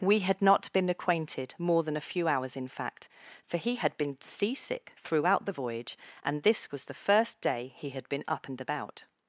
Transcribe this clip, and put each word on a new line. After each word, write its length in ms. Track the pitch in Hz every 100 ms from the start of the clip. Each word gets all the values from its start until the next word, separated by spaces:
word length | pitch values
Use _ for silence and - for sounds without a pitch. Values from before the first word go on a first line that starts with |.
We 180 | 185 208
had 220 | 185 -
not 320 | 190 196 -
been 160 | 190 185
acquainted 640 | 175 - 170 156 - 131 -
more 240 | 175 165
than 120 | 156
a 60 | 151
few 260 | - 180 165
hours, 300 | 139 131 135
in 100 | 131
fact, 400 | - 123 - - - - -
for 120 | _ 170
he 180 | 226
had 200 | 247 170 -
been 220 | 143 139
seasick 720 | - - 208 185 - - - -
throughout 480 | - 160 165 196
the 60 | -
voyage 440 | 143 123 117 123 - - -
and 180 | - 147
this 300 | 208 226 -
was 140 | 139 -
the 80 |
first 480 | - - 208 226 -
day 320 | 156 123 127 -
he 140 | 143
had 180 | 131 -
been 160 | 139 -
up 220 | 143 -
and 120 | 127
about. 420 | 127 147 104 - - _